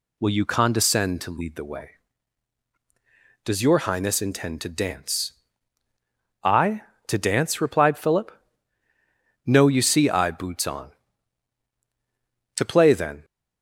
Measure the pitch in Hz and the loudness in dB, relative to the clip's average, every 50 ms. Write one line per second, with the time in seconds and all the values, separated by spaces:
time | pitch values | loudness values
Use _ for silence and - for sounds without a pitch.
0 | _ _ _ _ 110 104 104 104 101 - - - 117 117 113 113 - - - 110 | _ _ _ _ -2 0 0 0 -2 0 2 2 2 2 2 0 0 0 0 0
1 | 101 95 90 82 - 92 85 82 85 82 76 82 76 73 73 65 - - _ _ | 0 -2 -4 -6 -8 -10 -8 -8 -8 -8 -8 -12 -12 -10 -12 -12 -14 -16 _ _
2 | _ _ _ _ _ _ _ _ _ _ _ _ _ _ _ _ _ _ _ _ | _ _ _ _ _ _ _ _ _ _ _ _ _ _ _ _ _ _ _ _
3 | _ _ _ _ _ _ _ _ _ - 104 92 110 143 170 165 - 107 92 92 | _ _ _ _ _ _ _ _ _ -4 -4 0 2 2 2 2 2 -2 -4 -2
4 | 95 101 98 - 104 101 95 - - 87 82 76 - 90 85 - 101 92 78 - | -2 -4 -4 -2 -4 -6 -6 -8 -8 -8 -10 -8 -10 -10 -6 -4 -6 -6 -6 -10
5 | - - - - - - _ _ _ _ _ _ _ _ _ _ _ _ _ _ | -10 -8 -8 -6 -8 -10 _ _ _ _ _ _ _ _ _ _ _ _ _ _
6 | _ _ _ _ _ _ _ _ - 92 101 120 156 202 220 214 - _ _ _ | _ _ _ _ _ _ _ _ 0 2 4 4 2 2 -2 -6 -12 _ _ _
7 | _ - - 104 - 98 95 127 160 - - - 160 147 - 156 147 151 147 - | _ -4 -4 -2 0 0 0 0 -2 -2 -4 -4 -4 -2 2 4 4 4 2 0
8 | - 160 156 190 220 - - _ _ _ _ _ _ _ _ _ _ _ _ _ | -2 0 0 0 -2 -6 -20 _ _ _ _ _ _ _ _ _ _ _ _ _
9 | _ _ _ _ _ _ _ _ _ 123 127 139 143 143 135 127 123 - - 151 | _ _ _ _ _ _ _ _ _ 4 6 6 6 6 4 2 0 2 2 2
10 | 151 135 - 90 90 87 82 - 92 90 87 - - 87 69 69 69 76 _ _ | 2 2 2 0 0 0 -2 -6 -10 -10 -8 -8 -8 -8 -8 -10 -14 -18 _ _
11 | _ _ _ _ _ _ _ _ _ _ _ _ _ _ _ _ _ _ _ _ | _ _ _ _ _ _ _ _ _ _ _ _ _ _ _ _ _ _ _ _
12 | _ _ _ _ _ _ _ _ _ _ _ - - - - 170 165 156 120 85 | _ _ _ _ _ _ _ _ _ _ _ -6 -6 0 4 6 6 6 6 4
13 | 85 76 73 73 - _ _ _ _ _ _ _ | 0 -8 -8 -14 -18 _ _ _ _ _ _ _